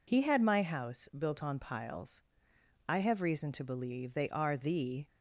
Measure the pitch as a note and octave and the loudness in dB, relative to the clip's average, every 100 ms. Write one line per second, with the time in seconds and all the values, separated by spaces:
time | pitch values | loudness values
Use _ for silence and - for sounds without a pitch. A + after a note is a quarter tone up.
0 | - B3+ C#4+ C#4 A3 G#3 F3 D#3 A#2+ A#2+ | 4 2 4 4 6 4 2 -2 -4 -6
1 | - C#3+ D#3 D3 D3 C#3 - A#2 A#2 D3+ | -10 -2 -2 0 -2 -4 -4 -6 -4 -6
2 | D#3 - _ _ _ _ _ _ - F3 | -8 -10 _ _ _ _ _ _ -2 2
3 | G#3 G#3+ F3 D3+ D3 C3+ C3 B2+ B2+ B2 | 2 2 2 0 -2 -4 -6 -4 -4 -4
4 | B2+ D3 C#3+ D3+ D3+ C#3+ C3+ E3+ B2 B2+ | -4 -2 0 0 0 0 0 0 0 -4
5 | D3 _ | -8 _